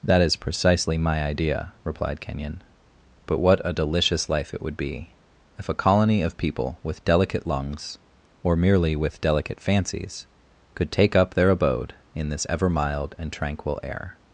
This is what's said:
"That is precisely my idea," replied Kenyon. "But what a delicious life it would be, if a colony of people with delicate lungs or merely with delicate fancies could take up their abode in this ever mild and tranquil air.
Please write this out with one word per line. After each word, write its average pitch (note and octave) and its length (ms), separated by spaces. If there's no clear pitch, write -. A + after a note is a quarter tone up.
"That F2+ 180
is E2 140
precisely F2+ 600
my D#2+ 260
idea," D2 500
replied D2 380
Kenyon. D2+ 400
"But - 140
what F2+ 260
a F2 80
delicious D#2+ 560
life D2+ 240
it - 80
would D2+ 160
be, D2 340
if - 100
a - 60
colony G#2+ 480
of E2 160
people D2 460
with D#2 200
delicate F2+ 420
lungs D2 520
or F2 140
merely E2+ 400
with D2+ 240
delicate D#2 400
fancies - 680
could - 180
take G2+ 240
up F#2 180
their F2+ 160
abode C2 440
in D2+ 160
this D2 180
ever F2+ 220
mild D2 480
and D#2+ 140
tranquil D2 520
air. - 360